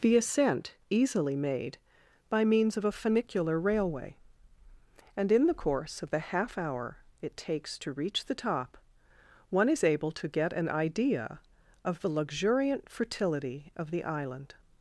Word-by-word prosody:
The 235 0 +6
ascent 250 +3 +3 0.2
easily 200 - +3
made 140 -3 -3 0.5
by 220 0 +3
means 220 0 +5
of 215 - -2
a 210 - +3
funicular 220 -8 +1
railway, 190 -7 0 1.0
and 200 +1 0
in 240 +8 +7
the 345 - +5
course 150 - -3
of - - -8
the 150 - 0
half 185 +7 -2
hour 135 -9 -4 0.2
it - - -8
takes 155 -2 -5
to 145 - -6
reach 150 +9 -2
the - - -3
top - - -3 0.7
one 200 +8 +4
is 315 - +2
able 155 0 +3
to 165 - -6
get 160 +2 0
an 170 -2 -1
idea 160 - 0 0.4
of 180 -3 -3
the - - 0
luxuriant 200 - +1
fertility 155 - -3
of 170 -2 -7
the 175 -1 -2
island. 140 -2 -6
175 Hz, 155 wpm, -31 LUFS, 150-220 Hz, 1.0 s, in